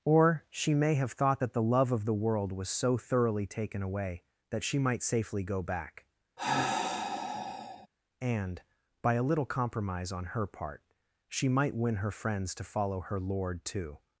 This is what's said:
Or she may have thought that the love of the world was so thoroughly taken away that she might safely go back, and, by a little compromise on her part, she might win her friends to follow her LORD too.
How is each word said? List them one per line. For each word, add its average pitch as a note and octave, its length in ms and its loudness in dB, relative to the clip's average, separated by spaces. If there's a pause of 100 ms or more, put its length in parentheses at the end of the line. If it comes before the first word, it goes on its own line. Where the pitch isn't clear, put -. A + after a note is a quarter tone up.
Or D#3+ 460 6
she - 240 0
may D3 220 4
have C3+ 160 2
thought C3+ 300 2
that B2 140 0
the A#2 80 2
love B2 300 4
of G#2+ 140 0
the A2 80 2
world G#2 380 0
was F#2+ 180 -4
so B2+ 280 0
thoroughly A#2 480 0
taken G#2 360 -4
away F#2+ 420 -4 (260)
that A2 140 -2
she C#3+ 160 0
might B2 240 2
safely G#2+ 400 0
go F#2+ 180 -2
back, F2 440 -6 (2250)
and, G2+ 400 -2 (400)
by A#2+ 140 2
a A#2+ 80 0
little D3 240 0
compromise G2 680 -2
on F2+ 140 -6
her G2+ 200 -2
part, D2 360 -10 (460)
she - 200 0
might C3+ 260 2
win A2+ 220 0
her G2+ 140 0
friends G2 460 -2
to G2 80 -8
follow G2 360 -2
her F#2+ 200 -4
LORD F#2 440 -2
too. D#2 380 -6 (180)